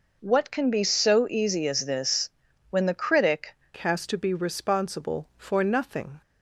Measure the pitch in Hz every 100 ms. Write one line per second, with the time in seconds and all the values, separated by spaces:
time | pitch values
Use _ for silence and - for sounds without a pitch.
0 | _ _ 196 254 294 - 269 220 202 -
1 | 220 214 247 220 214 180 151 139 139 131
2 | 131 - - _ _ _ _ 190 185 180
3 | - 320 180 151 - _ _ - 175 170
4 | - 196 190 180 175 - - 196 196 -
5 | 156 160 156 _ - 196 196 247 262 151
6 | 131 143 _ _